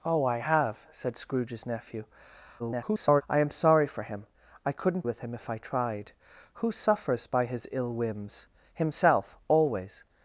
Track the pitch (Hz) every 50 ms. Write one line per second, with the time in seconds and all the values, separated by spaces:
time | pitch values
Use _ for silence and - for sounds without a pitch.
0 | _ 165 165 156 135 127 120 117 123 147 160 156 139 113 104 - - - - -
1 | - 127 117 - - - 139 127 123 117 120 110 - 123 117 113 - - - 110
2 | 107 _ _ - - - - - - - - - 117 117 120 120 117 - 214 208
3 | - - 147 143 - - - 147 147 147 - - - 160 160 156 147 135 - -
4 | 107 - 110 101 101 _ _ _ _ _ - - _ 143 139 - - 185 170 185
5 | 160 120 113 - - 117 120 117 - - 117 110 - - - 127 123 120 110 104
6 | 104 - - _ _ - - - - _ _ - - 233 214 - - 220 214 -
7 | - - 127 113 - - - 127 123 117 123 117 - - - 131 123 120 117 117
8 | 117 113 101 104 104 101 - - - _ _ _ _ _ _ - 160 156 147 -
9 | - 170 139 104 - - - - _ - 151 160 156 143 113 95 92 95 - -
10 | - _ _ _